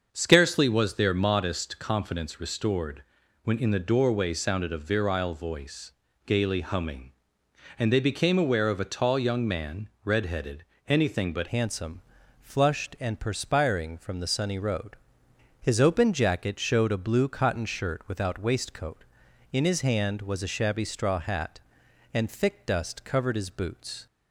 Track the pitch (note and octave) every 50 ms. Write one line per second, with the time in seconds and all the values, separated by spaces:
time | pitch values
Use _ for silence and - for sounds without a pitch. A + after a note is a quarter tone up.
0 | _ _ _ - - - E3+ F3 F3 E3 - - D3 B2+ A2 A2+ A2 G2 - -
1 | G#2 G2 F2+ F#2 F#2+ G#2 G#2 G2+ F#2 F2 E2 - - - - _ - - A2 G#2+
2 | G2 - F2 E2+ E2 D#2 - - E2+ - - - - A2 G2 F2+ E2 D2+ C#2+ C#2
3 | - _ _ _ _ _ _ _ _ A2 A2+ A2+ C3 A2+ G#2 F#2+ F2 F2+ A2+ B2
4 | C3+ B2+ A2+ G2+ F#2+ E2+ E2 - - - G2 F#2 F2+ E2 E2 D#2 D2+ D#2 G2+ G#2
5 | G#2 G2+ F#2+ F#2 F#2 F2 E2 D#2 F2 E2 D#2+ D2 C#2 C#2+ - - - - _ _
6 | _ _ _ _ _ - G#2+ G2+ G2+ F#2+ F#2+ F#2 E2+ - G2+ F#2 E2+ D#2 C#2+ C2+
7 | C2 C2 _ _ _ _ _ _ _ _ _ _ - - - - A#2+ A2 A#2+ C3+
8 | C3 C#3+ - - E3 F3 F#3 F#3+ F3 C3+ B2 A2 G#2+ A2 G#2 F#2 F#2+ - - -
9 | B2+ B2 C3 C#3 B2 A#2+ A#2+ B2 A#2+ G#2+ F#2 E2 D#2 D2 D2+ G2 G#2+ - _ _
10 | _ G2+ G#2 A2 G#2 E2 E2+ D#2 C#2 C#2+ C#2+ D2+ - _ _ _ _ - C#3+ D#3
11 | D#3 C#3 - - F#2+ F2+ D#2+ F2 E2 - - A#2+ A#2+ G#2+ - - E2 D#2+ D#2+ F#2
12 | - _ - - - _ _ _ _ - - C#3 C#3 D3 C#3+ - - - - -
13 | C3 A#2 G#2+ - - A2 G2 - - - C#3+ C#3+ D3 C3 G2+ F2 D#2+ D#2+ E2 E2
14 | - - F#2+ F2+ F2+ F2 - - G#2+ G2+ G2 F#2+ F#2+ G#2+ F#2+ D#2+ - G#2+ - -
15 | _ _ _ _ _ _ _ _ _ _ _ _ - C3+ A#2 G#2 C3+ D#3+ E3+ -
16 | A#3+ A#3 F#3 - A#2 F#2+ F2+ - - G2+ G2+ - - - B2 A2+ A2+ G#2+ G#2 F#2
17 | F#2 A2 A2+ B2 C3 C3+ - - C#3 B2 A2+ A#2 A2+ - - - G2+ F2+ D#2+ -
18 | - - F#2+ - G2+ F2+ F2+ F#2+ G2 A2+ C3 B2 - - _ - A2 A#2+ - _
19 | - _ _ _ _ _ _ _ _ _ - C3 D3 - - - C3+ C3+ A#2 G#2+
20 | G#2 G2+ G2+ G2+ G2+ G2 G2+ F2+ G2 E2+ - - A2+ G#2 G#2 A2 G#2+ - - -
21 | - G2 F#2+ F2+ D#2 - G2+ D#2+ D#2+ - _ - _ _ _ _ _ _ _ _
22 | _ _ - A#2 A2+ G#2 - - - G3+ - _ _ - G2 E2+ E2+ - - -
23 | _ - - C3+ B2 B2+ A2+ G#2+ G2 F#2 - - F#2+ E2 - _ - - - -
24 | - _ _ _ _ _